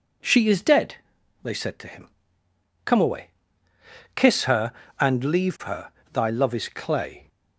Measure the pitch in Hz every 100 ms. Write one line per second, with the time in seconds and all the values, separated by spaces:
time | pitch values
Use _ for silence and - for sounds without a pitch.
0 | _ _ - 240 214 196 - 277 - -
1 | _ _ _ _ 123 104 101 - - -
2 | - _ _ _ _ _ _ _ - 233
3 | 151 80 - _ _ _ _ _ - -
4 | - - 254 - - 117 113 - - -
5 | 139 127 135 175 185 - - 82 - _
6 | _ - 113 113 131 113 - - - 143
7 | 71 - _ _ _